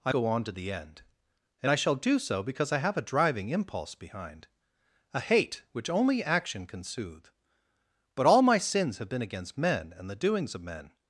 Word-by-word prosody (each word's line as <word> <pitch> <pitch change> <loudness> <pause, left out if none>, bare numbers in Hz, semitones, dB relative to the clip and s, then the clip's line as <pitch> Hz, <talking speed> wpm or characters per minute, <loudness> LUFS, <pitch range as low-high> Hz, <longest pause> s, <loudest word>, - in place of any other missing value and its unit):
I 130 - +1
go 130 -4 +1
on 115 0 0
to 110 - -7
the 95 +1 -7
end, 80 -4 -11 0.6
and 135 - +2
I 140 - +6
shall 145 0 +2
do 270 - +2
so 95 - -3
because 135 +4 -3
I 150 - +2
have 200 +9 -1
a - - -1
driving 135 - +1
impulse 185 +4 -5
behind, - - -14 0.7
a - - -2
hate - - +2
which - - -6
only 255 -2 +2
action 165 - -1
can 90 0 -13
soothe. 85 -7 -10 0.9
But - - 0
all 255 - +10
my 245 -3 +7
sins 185 - 0
have 115 - -9
been 125 +2 -4
against 95 -1 -9
men 140 - 0
and 90 +1 -13
the 100 - -9
doings 190 - -1
of 90 - -11
men. 80 -4 -12
125 Hz, 205 wpm, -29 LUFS, -, 0.9 s, all